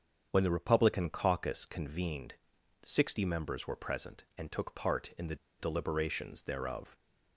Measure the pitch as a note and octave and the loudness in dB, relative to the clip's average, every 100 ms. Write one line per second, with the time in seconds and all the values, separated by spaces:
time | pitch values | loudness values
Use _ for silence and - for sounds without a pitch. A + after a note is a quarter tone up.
0 | _ _ _ G2 F#2 E2+ - A#2 A2 - | _ _ _ 2 4 0 6 8 8 4
1 | F2 - F#2+ F2+ - - - - D2 D#2 | -2 2 2 2 0 -4 -6 -6 -4 -2
2 | F2 D2 A#1+ - _ _ _ _ - - | -2 -4 -8 -16 _ _ _ _ 0 2
3 | F3+ - F#2 E2+ D2 C2+ - C2 - B1+ | 2 2 0 0 -2 -6 -6 -6 -4 -4
4 | - - - - E2 - - - F2+ C2+ | -4 -10 -18 -10 -6 -4 -4 -2 0 0
5 | - - E2+ D#2 _ _ E2 D#2+ D#2+ D#2 | -4 -8 -6 -6 _ _ -2 0 0 0
6 | D#2 - G1+ G1+ - C2+ C2 A#1 - - | 0 -2 -8 -8 -6 -4 -4 -6 -10 -20
7 | _ _ _ | _ _ _